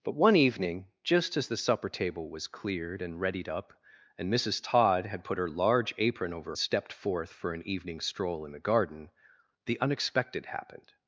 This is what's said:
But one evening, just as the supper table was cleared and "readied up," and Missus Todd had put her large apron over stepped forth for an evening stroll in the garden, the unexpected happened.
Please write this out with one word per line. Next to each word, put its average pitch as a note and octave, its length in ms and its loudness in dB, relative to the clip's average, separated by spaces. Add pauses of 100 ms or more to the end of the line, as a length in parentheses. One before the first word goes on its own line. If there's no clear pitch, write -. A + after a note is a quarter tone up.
But C3 120 -4
one G3 200 6
evening, G2+ 520 4 (160)
just E3+ 340 2
as C#3 100 0
the A2+ 100 -4
supper A2 300 0
table E2+ 420 -4
was D#2+ 180 -10
cleared F#2 560 -6
and E2+ 180 -6
"readied F#2 260 -2
up," E2+ 260 -6 (440)
and F#2+ 140 -2
Missus A2 280 0
Todd G2+ 460 4
had F#2 180 -6
put - 140 -2
her F2+ 100 0
large G2+ 520 2
apron G#2+ 340 0
over D#2+ 240 -8
stepped - 360 -2
forth F2 380 -2
for E2+ 240 -6
an E2+ 120 -8
evening F2 320 -6
stroll E2+ 460 -4
in C#2+ 80 -12
the D2 60 -14
garden, D#2 500 0 (560)
the A#2+ 160 -2
unexpected - 680 0
happened. - 460 -12 (160)